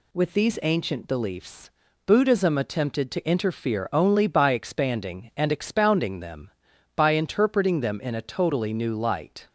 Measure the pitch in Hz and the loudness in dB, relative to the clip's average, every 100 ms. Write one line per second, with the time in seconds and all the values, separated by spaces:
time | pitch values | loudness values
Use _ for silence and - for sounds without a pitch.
0 | _ 175 180 202 226 - 160 165 - 135 | _ -2 0 2 0 0 0 0 0 -6
1 | - 131 107 90 - - - _ _ _ | -2 -2 -2 -6 -12 -20 -20 _ _ _
2 | - 226 262 226 180 143 135 - 147 - | 4 4 6 4 4 2 -2 -2 -2 -2
3 | 135 - 156 175 190 - 139 104 92 151 | -4 -4 -2 0 0 -2 -2 -2 0 2
4 | 190 202 208 156 143 120 - - 135 117 | 2 2 2 2 2 2 -4 -4 -2 -2
5 | 92 90 117 - 151 147 - - 214 202 | -6 -10 -12 -4 -2 -2 -2 2 4 2
6 | 107 95 85 78 - _ _ _ _ - | 0 -6 -10 -14 -18 _ _ _ _ 0
7 | 156 156 156 - 214 208 190 165 117 104 | 2 2 -2 0 0 2 0 0 -2 -4
8 | 127 113 - - 175 135 110 110 117 110 | -6 -6 -8 -2 0 0 -2 -2 -4 -2
9 | 113 87 - - - | -2 -4 -6 -20 -20